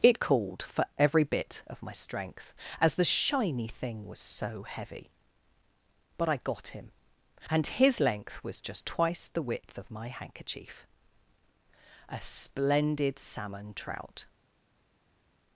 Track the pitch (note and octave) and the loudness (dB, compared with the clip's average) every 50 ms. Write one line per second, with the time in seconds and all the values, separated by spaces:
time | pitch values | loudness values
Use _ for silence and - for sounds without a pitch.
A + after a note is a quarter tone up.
0 | - B3 - - - - D3 A#2+ G#2 F#2+ F#2+ - - - - - - - _ - | 10 8 8 6 4 4 4 4 4 -4 -6 -10 -12 -4 -2 -2 -2 -2 _ 2
1 | D3 D3 - D#3+ D3+ - - F#2+ - _ - - - - F#2+ - - G2 G2 - | 2 4 6 2 2 4 0 -2 -2 _ -8 -10 -10 -12 -12 -10 -10 -4 0 -2
2 | - - - G#2 G2 - - - - - - - - - - - - D#3+ - - | -2 0 -4 -8 -8 -8 -12 -16 -20 -20 -20 -16 -14 -14 0 4 4 4 6 4
3 | F3 - - - - - D4+ C4+ A3+ F3 C3+ B2 A2+ A2+ - - - B2 A2+ G#2+ | 4 6 6 6 6 4 4 2 0 0 0 -2 -4 -6 -6 -6 -6 -6 -6 -8
4 | G#2 G2 F#2+ - - - - - - A2 A2+ G2+ G2+ - - - G#2 - - - | -10 -6 -4 -4 -2 -2 -2 -2 -4 -4 -6 -8 -10 -10 -10 -10 -10 -10 -12 -14
5 | - _ _ _ _ _ _ _ _ _ _ _ _ _ _ _ _ _ _ _ | -14 _ _ _ _ _ _ _ _ _ _ _ _ _ _ _ _ _ _ _
6 | _ _ _ - E3+ D#3+ D3+ B2+ _ - A#2 - - - - G#2+ - - _ _ | _ _ _ -2 0 0 0 0 _ -4 -4 -2 -4 -6 -6 -6 -14 -14 _ _
7 | _ _ _ _ _ _ _ - - - D#3+ D#3+ D3+ - - - C4 C#4 B3 - | _ _ _ _ _ _ _ -20 -4 0 2 2 2 0 4 4 4 4 6 4
8 | D3+ B2+ G#2+ G#2 G#2 - - - - A2 - - - - G2+ - - - - - | 2 2 2 -2 -10 -12 -14 -10 -8 -8 -8 -6 -8 -6 -6 -4 -6 -4 0 0
9 | E3+ E3 F3 - - - _ E3+ C#3+ A#2+ A#2 - - - - - - - G#2+ G#2+ | 0 0 0 -4 -6 -4 _ -4 -2 -2 -4 -6 -6 -12 -14 -14 -12 -10 -12 -10
10 | A2+ A#2+ B2 - - - _ - - - - E2 E2+ - - - - _ _ _ | -10 -10 -10 -10 -14 -14 _ -10 -8 -8 -8 -8 -10 -16 -20 -20 -20 _ _ _
11 | _ _ _ _ _ _ _ _ _ _ _ _ _ _ _ _ - - - - | _ _ _ _ _ _ _ _ _ _ _ _ _ _ _ _ -20 -20 -20 -20
12 | - - - A2+ - - - - - - _ C#3 C#3 C#3 C#3+ D3 D3 D3+ D3+ C#3+ | -14 -10 -10 -6 -2 0 0 0 0 0 _ 0 2 4 4 4 4 2 0 0
13 | C#3+ C#3 C#3 - E3 - - - G#2 G2+ G2 G2 G#2 G#2 G#2 - - - - - | 0 -2 0 0 0 0 0 -2 -4 -8 -8 -10 -10 -10 -10 -10 -8 -8 -8 -8
14 | - - - - - - _ _ _ _ _ _ _ _ _ _ _ _ _ _ | -10 -8 -10 -10 -10 -10 _ _ _ _ _ _ _ _ _ _ _ _ _ _
15 | _ _ _ _ _ _ _ _ _ _ _ | _ _ _ _ _ _ _ _ _ _ _